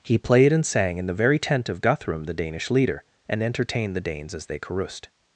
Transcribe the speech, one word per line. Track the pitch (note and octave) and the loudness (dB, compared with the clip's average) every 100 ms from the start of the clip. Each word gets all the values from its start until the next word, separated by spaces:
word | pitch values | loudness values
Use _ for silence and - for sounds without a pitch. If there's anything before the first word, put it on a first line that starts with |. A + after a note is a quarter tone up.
He | - A2+ | 2 0
played | - B2 C#3 | 6 6 8
and | D#3+ | 4
sang | D#3 A#2 F#2+ F2 | 0 0 0 -2
in | |
the | F#2 | -4
very | F#2 A#2 D3+ | 2 2 2
tent | - C#3 A#2 | 0 -2 -2
of | F#2 | 0
Guthrum | A2 C#3+ - D#2+ | 0 0 -2 -4
the | D#2 | -4
Danish | E2+ D#2+ D#2+ - | -4 -4 -6 0
leader, | B2+ C3 C#2+ _ _ - | 2 2 -2 _ _ -6
and | A2 | -2
entertained | A2+ - A#2+ A#2+ G#2+ | -2 -2 -2 -2 -2
the | F#2 | -4
Danes | E2+ D2+ D#2 | -4 -8 -8
as | E2+ - | -10 -8
they | D2+ | -10
caroused. | - F2+ F2+ - - _ _ | -4 -4 -4 -8 -18 _ _